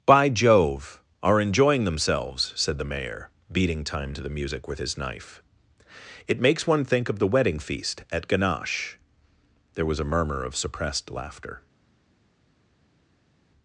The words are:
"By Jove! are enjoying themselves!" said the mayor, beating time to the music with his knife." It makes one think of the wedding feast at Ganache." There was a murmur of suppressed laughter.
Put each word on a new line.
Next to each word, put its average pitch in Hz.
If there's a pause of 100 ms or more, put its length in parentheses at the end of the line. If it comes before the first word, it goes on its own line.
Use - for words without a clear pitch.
"By 139
Jove! 101 (200)
are 104
enjoying 123
themselves!" 73
said -
the 73
mayor, 65 (220)
beating 82
time 71
to 67
the 67
music 69
with 69
his 64
knife." 64 (840)
It 110
makes 139
one 151
think 123
of 101
the 104
wedding 101
feast -
at 85
Ganache." - (760)
There 82
was 78
a 76
murmur 73
of 65
suppressed -
laughter. - (2000)